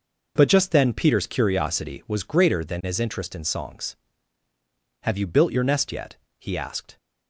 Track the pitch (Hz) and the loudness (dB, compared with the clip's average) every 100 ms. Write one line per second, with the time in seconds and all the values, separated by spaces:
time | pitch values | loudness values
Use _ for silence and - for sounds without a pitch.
0 | _ _ _ - 143 190 - 151 131 - | _ _ _ 2 6 4 4 2 2 2
1 | 160 110 - - 107 92 76 - 76 71 | 2 2 -2 0 0 2 -2 -4 -6 -10
2 | - 107 - 160 180 90 80 87 92 92 | -6 -6 -2 2 2 2 -2 -4 -4 -2
3 | 113 - 92 87 76 - 67 - - - | -4 -4 -8 -8 -6 -6 -8 -10 -12 -12
4 | _ _ _ _ _ _ _ _ _ _ | _ _ _ _ _ _ _ _ _ _
5 | - 101 95 127 170 123 127 143 - 58 | -4 -2 0 2 2 2 0 -2 -4 -8
6 | - - _ _ - 87 67 - - _ | -10 -18 _ _ -6 -6 -6 -10 -14 _
7 | _ _ | _ _